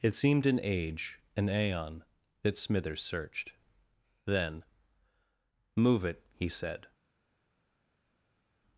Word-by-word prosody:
It 110 -2 +3
seemed 140 +3 +5
an 125 -2 +5
age, 85 -5 -3 0.2
an 100 0 +2
aeon, 90 -6 -1 0.4
that 105 -1 +1
Smithers 80 -8 0
searched. - - -4 0.7
Then: 85 -5 0 1.1
"Move 115 -2 +6
it," 85 -2 -3
he 90 - -2
said. - - -5
100 Hz, 95 wpm, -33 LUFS, 80-110 Hz, 1.1 s, Move